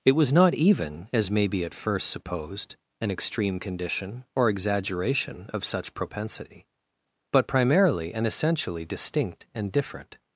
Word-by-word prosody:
It 130 - +7
was 145 -2 +3
not 180 +2 +7
even, 100 - +2
as 110 -5 +2
may 105 0 +2
be 95 -2 -2
at 85 - -7
first - - -1
supposed, 90 +2 -5 0.2
an - - -2
extreme 95 -3 -1
condition, 95 +5 -5
or 125 -3 +4
exaggeration 100 +3 -1
of - - -4
such - - -2
propensity, 105 +1 -5 0.7
but - - +5
primarily 130 - +3
and 110 +3 -2
essentially 115 - +1
distinct 80 - -1
and 100 -2 -5
different. 140 +3 -4
105 Hz, 145 wpm, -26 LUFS, 90-130 Hz, 0.7 s, It